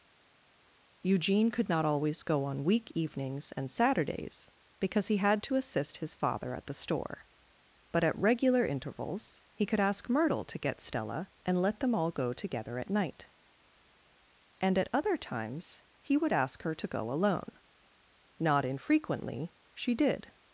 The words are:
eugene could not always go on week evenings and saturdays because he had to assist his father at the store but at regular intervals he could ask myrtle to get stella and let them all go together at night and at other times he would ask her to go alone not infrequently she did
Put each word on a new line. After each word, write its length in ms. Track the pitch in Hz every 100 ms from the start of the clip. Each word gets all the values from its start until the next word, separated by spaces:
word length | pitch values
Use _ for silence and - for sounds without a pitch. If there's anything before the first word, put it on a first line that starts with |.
| _ _ _ _ _ _ _ _ _ _
eugene 480 | 185 190 196 202 226
could 180 | 220 196
not 180 | 165 156
always 360 | 147 151 151
go 220 | - 151
on 200 | 139 139
week 280 | 143 226 -
evenings 580 | - 156 - 135 139 -
and 180 | - 135
saturdays 800 | - 240 262 143 - - - - _ _ _
because 260 | 190 214 -
he 100 | 208
had 260 | 202 208
to 100 | -
assist 440 | 262 - 156 147 -
his 160 | 156
father 400 | - 135 123 127
at 120 | 123 -
the 80 |
store 520 | 139 - 160 - - - _ _ _ _ _ _
but 120 | 170
at 120 | 165 -
regular 500 | 196 240 254 254 220
intervals 760 | 143 143 - 123 185 - - _
he 120 | - 208
could 140 | 208
ask 300 | 196 202 -
myrtle 340 | 262 320 143
to 140 | - -
get 220 | 139 -
stella 500 | - 120 107 120 190 _ -
and 160 | 180
let 180 | 190 214
them 140 | 254
all 160 | 220 160
go 220 | 156 123
together 460 | 127 185 117 110 123
at 120 | -
night 360 | 202 170 - - _ _ _ _ _ _ _ _ _ _ _ _ _
and 180 | 190 190
at 120 | -
other 240 | 262 415 349
times 680 | - 120 110 143 - - _ _
he 140 | - 285
would 160 | 311
ask 300 | 170 131 -
her 120 | 170
to 120 | 160 -
go 240 | 110 110
alone 420 | 139 202 180 - - _ _ _ _ _ _ _ _
not 260 | 165 143
infrequently 880 | 131 135 - 311 - 143 - 113 165 _ _
she 200 | - -
did 360 | 233 285 - - _ _